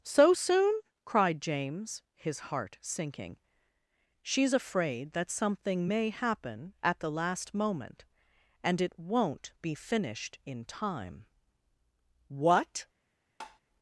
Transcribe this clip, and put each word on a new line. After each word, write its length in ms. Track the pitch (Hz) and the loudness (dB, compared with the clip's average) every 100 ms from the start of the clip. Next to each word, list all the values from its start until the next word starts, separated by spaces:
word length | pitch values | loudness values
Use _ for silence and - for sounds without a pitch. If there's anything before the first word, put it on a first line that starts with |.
"So 300 | - - 302 | 2 8 8
soon?" 480 | 359 - 370 403 440 _ _ | 8 4 4 4 0 _ _
cried 360 | - 220 185 160 | 0 2 2 0
James, 600 | 165 143 139 165 220 - _ | -2 -2 -4 -6 -10 -12 _
his 340 | _ 160 139 - | _ -6 -6 -6
heart 300 | 139 101 - | -6 -6 -10
sinking. 560 | - - 151 127 87 - _ _ _ _ _ _ _ _ | -8 -6 -6 -8 -12 -14 _ _ _ _ _ _ _ _
"She's 280 | - - 269 | -4 2 4
afraid 600 | 254 - 190 165 120 147 | 2 2 0 0 -2 -4
that 180 | 175 170 | -4 -4
something 640 | - 208 202 202 185 175 | 0 0 0 -2 0 0
may 200 | 214 220 | 0 -2
happen 600 | - 240 214 127 107 170 - | -2 -4 -2 -6 -10 -12 -2
at 160 | 170 175 | 0 0
the 100 | 160 | -4
last 420 | 151 175 180 - | -2 -2 -4 -6
moment, 520 | 202 214 170 101 - - _ _ _ _ _ | -2 -2 -2 -6 -14 -20 _ _ _ _ _
and 180 | 175 180 | -2 0
it 160 | 180 - | 0 -4
won't 580 | 170 240 190 - - _ | -2 0 2 -2 -12 _
be 140 | 165 | -6
finished 640 | 147 - 226 151 107 - - | -6 -2 -2 -2 -6 -10 -12
in 200 | - 123 | -12 -10
time." 600 | 117 - 208 156 90 69 - _ _ _ _ _ _ _ _ _ _ | -10 -6 -4 -4 -8 -12 -20 _ _ _ _ _ _ _ _ _ _
"What 560 | 139 156 180 330 - - _ _ _ _ _ - _ _ _ | 0 4 4 4 -10 -14 _ _ _ _ _ -18 _ _ _